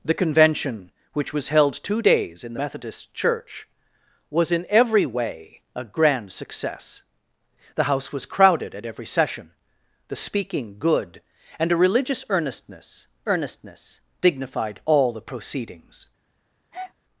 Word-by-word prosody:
The 160 Hz, -, +1 dB
convention, 150 Hz, -, +3 dB, 0.2 s
which 145 Hz, -1 st, -2 dB
was 150 Hz, -3 st, +2 dB
held 150 Hz, -2 st, +5 dB
two 210 Hz, -, -1 dB
days 85 Hz, -, +3 dB
in 120 Hz, 0 st, -10 dB
Methodist 120 Hz, -5 st, -6 dB
Church, -, -, -2 dB, 0.6 s
was 170 Hz, +2 st, +3 dB
in 170 Hz, +1 st, 0 dB
every 220 Hz, -1 st, +5 dB
way 115 Hz, -10 st, -6 dB
a 125 Hz, -, -5 dB
grand 125 Hz, -3 st, +1 dB
success. -, -, -3 dB, 0.7 s
The -, -, +2 dB
house 135 Hz, -1 st, 0 dB
was 140 Hz, -3 st, 0 dB
crowded 190 Hz, -4 st, +4 dB
at 105 Hz, +3 st, -11 dB
every 115 Hz, -2 st, -9 dB
session, -, -, 0 dB, 0.6 s
the -, -, -7 dB
speaking 170 Hz, -, +1 dB
good, 145 Hz, -, 0 dB, 0.4 s
and 165 Hz, +2 st, 0 dB
a 175 Hz, -, +4 dB
religious 240 Hz, +10 st, +2 dB
earnestness 165 Hz, -, -3 dB, 0.2 s
earnestness -, -, -4 dB, 0.2 s
dignified 130 Hz, -, 0 dB
all 145 Hz, -5 st, +4 dB
the 110 Hz, -2 st, -11 dB
proceedings. -, -, -4 dB
150 Hz, 125 wpm, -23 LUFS, 120-175 Hz, 0.7 s, held